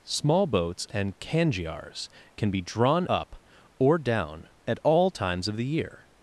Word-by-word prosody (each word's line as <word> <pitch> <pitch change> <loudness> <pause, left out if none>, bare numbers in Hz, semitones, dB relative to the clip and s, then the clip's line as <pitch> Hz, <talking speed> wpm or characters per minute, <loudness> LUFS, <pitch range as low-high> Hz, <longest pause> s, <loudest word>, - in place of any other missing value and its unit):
Small 175 +7 +2
boats 85 - -1
and 100 -2 -4
cangiars 135 - -2 0.3
can 105 - 0
be 95 0 -2
drawn 130 - +2
up - - -2 0.4
or 140 +6 +5
down 100 - -3 0.2
at 115 - -1
all 175 +5 +5
times 90 - -3
of 105 - -4
the 120 +2 -3
year. 135 - -4
115 Hz, 155 wpm, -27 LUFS, -, 0.4 s, or